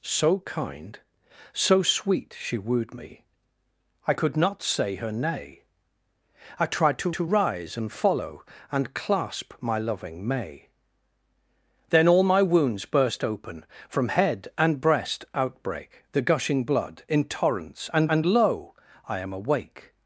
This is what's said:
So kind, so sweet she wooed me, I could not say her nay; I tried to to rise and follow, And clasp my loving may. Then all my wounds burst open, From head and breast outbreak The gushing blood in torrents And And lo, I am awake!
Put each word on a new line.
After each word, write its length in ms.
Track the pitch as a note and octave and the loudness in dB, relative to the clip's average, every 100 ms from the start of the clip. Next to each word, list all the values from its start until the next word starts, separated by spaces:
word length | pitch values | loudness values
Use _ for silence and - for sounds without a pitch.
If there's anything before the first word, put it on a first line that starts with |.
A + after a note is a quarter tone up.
So 380 | - - D#3 F#3+ | -4 0 2 2
kind, 600 | - - G#2+ C#2 F#2 - _ _ _ - - | -2 -6 -6 -8 -14 -16 _ _ _ -20 -14
so 300 | - - F#3+ | -4 2 4
sweet 520 | F3+ - G3 F3 - - | 4 0 0 -2 -2 -12
she 200 | - A2+ | -6 -4
wooed 360 | G#2 B2 A2 | 0 0 -2
me, 320 | E2 D2+ - _ _ _ _ _ _ _ _ - | -8 -14 -16 _ _ _ _ _ _ _ _ -2
I 60 | |
could 240 | C#3+ D#3 D#3 | 0 0 2
not 260 | F3+ G3+ | 0 0
say 320 | - - G#2+ | -4 -2 -2
her 160 | F#2 A2 | -2 -4
nay; 540 | G#2+ D3+ D3 C#2 - _ _ _ _ _ _ _ _ - - | -4 -4 -6 -10 -18 _ _ _ _ _ _ _ _ -20 -4
I 80 | E3 | -4
tried 320 | - D#3 C3+ | 2 2 2
to 120 | F3+ | -4
to 120 | D#3+ | -4
rise 520 | E3 G#3 E3+ F#2 E2 - | 0 2 2 -2 -6 -6
and 140 | G#2+ | -6
follow, 540 | - G3+ D3 D#2+ D2+ - - - | 2 2 2 -4 -10 -18 -20 -4
And 240 | C#3 C#3 | -2 -2
clasp 600 | - - F#3+ A2 - - - | -6 -2 0 0 -8 -14 -8
my 180 | A#2 A2 | -2 -2
loving 500 | A2 G#2 F2 E2 G#2 | -2 -4 -8 -6 -4
may. 400 | C3 F2 C#2+ _ _ _ _ _ _ _ _ _ _ _ _ _ | -2 -4 -12 _ _ _ _ _ _ _ _ _ _ _ _ _
Then 200 | D#3+ E3 | 6 6
all 140 | F3+ | 6
my 200 | F#3+ F#3+ | 6 4
wounds 420 | G3 E3+ C#3 G2+ | 4 4 4 -2
burst 400 | - D3 B2+ - | 0 2 2 0
open, 400 | A#2+ G#2+ - E2 - - - | -4 -4 -8 -12 -14 -20 -4
From 200 | - A#2+ | -2 2
head 400 | E3+ F#3 G#2+ - - | 2 2 -2 -8 0
and 240 | D#3+ C#3+ | 0 2
breast 440 | D#3+ C#3+ G2+ - - | 2 2 -2 -10 -6
outbreak 680 | C#3+ C3 - G2 D#2 - - _ | -4 -4 -4 -8 -8 -12 -20 _
The 100 | C#3+ | -2
gushing 420 | B2+ D3+ - C#3 | 2 0 2 0
blood 400 | B2 C3+ D#2+ - - | 2 0 -2 -12 -2
in 160 | D3+ | 0
torrents 680 | C#3+ - D#3+ G#2+ D2+ - - | 0 0 0 0 -6 -14 -2
And 180 | D#3+ D#3+ | 0 2
And 180 | D#3+ | 2
lo, 500 | D#3+ A3+ G3+ F#2 C#2+ _ _ - | 2 2 2 0 -8 _ _ -20
I 160 | - G2+ | -8 -6
am 120 | F#2+ | -4
awake! 600 | F#2+ A2+ C#3+ E2+ - - _ | -6 -2 -2 -2 -20 -20 _